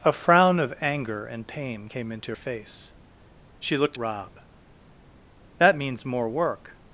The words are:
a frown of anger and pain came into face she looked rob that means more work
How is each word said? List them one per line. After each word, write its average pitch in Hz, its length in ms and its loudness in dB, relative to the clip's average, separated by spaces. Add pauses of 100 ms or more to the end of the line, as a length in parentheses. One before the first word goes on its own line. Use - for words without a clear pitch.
a 160 80 6
frown 180 480 6
of 135 220 0
anger 117 460 -4
and 117 200 -10
pain 120 400 -10
came 117 240 -8
into 113 240 -8
face - 580 -10 (680)
she - 200 0
looked 143 200 0
rob 107 420 -8 (1160)
that 180 180 6
means 139 300 -6
more 123 240 -2
work 131 480 -4 (160)